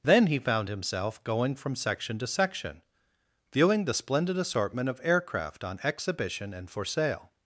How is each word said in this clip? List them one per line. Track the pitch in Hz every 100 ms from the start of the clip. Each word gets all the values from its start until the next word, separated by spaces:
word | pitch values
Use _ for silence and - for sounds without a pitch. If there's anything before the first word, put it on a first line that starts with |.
Then | 135 214 196
he | 143
found | 127 113 98
himself | 104 92 95 104 -
going | - 113 127
from | 135 139
section | 139 117 98 - 110
to | 123
section, | - 190 - 85 78 _ _ _ _ _ _ _
viewing | 131 175 214
the | 170
splendid | 110 - 139 175 185
assortment | 175 120 101 123 131
of | 123
aircraft | 160 175 175 95 78 -
on | 92 98
exhibition | 143 - - 165 98 - 101
and | 92 90
for | -
sale. | 98 - 156 107 - _